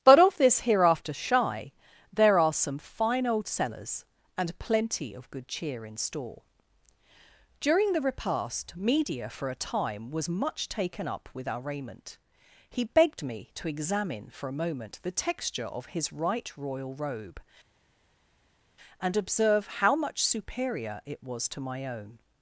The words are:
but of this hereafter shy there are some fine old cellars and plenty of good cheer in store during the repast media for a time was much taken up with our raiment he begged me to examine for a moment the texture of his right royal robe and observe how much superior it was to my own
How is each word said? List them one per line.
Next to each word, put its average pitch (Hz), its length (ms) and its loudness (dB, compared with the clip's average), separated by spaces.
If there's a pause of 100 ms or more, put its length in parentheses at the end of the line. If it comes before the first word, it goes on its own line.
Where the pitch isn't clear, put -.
but 269 160 12
of 381 180 8
this 247 240 6
hereafter 180 520 4
shy 139 600 -2 (380)
there 208 280 6
are 160 140 4
some 139 260 -2
fine 247 480 -2
old 220 200 0
cellars 117 560 -6 (340)
and 170 200 -4
plenty 220 560 -2
of 113 160 -14
good 131 180 -10
cheer 127 380 -6
in 110 120 -14
store - 440 -8 (1160)
during 370 340 2
the 330 80 0
repast 160 760 -4
media 185 540 -2
for 135 200 -6
a 127 60 -6
time 117 540 -4
was 151 180 -4
much 185 400 -4
taken 180 400 -4
up 107 260 -8
with 127 140 -8
our 120 140 -4
raiment 135 560 -10 (500)
he 247 180 -4
begged 320 360 4
me 120 340 -8
to - 120 -8
examine 156 640 -4
for - 180 -8
a 131 40 -6
moment 143 500 -6
the 180 80 -4
texture - 560 -6
of - 200 -8
his - 240 -6
right 170 460 -2
royal 135 380 -8
robe 127 440 -8 (1600)
and 185 160 0
observe 208 480 2
how 208 300 2
much - 280 -2
superior 196 840 -4
it - 180 -10
was 123 260 -6
to - 100 -8
my 131 280 -6
own 113 320 -10 (220)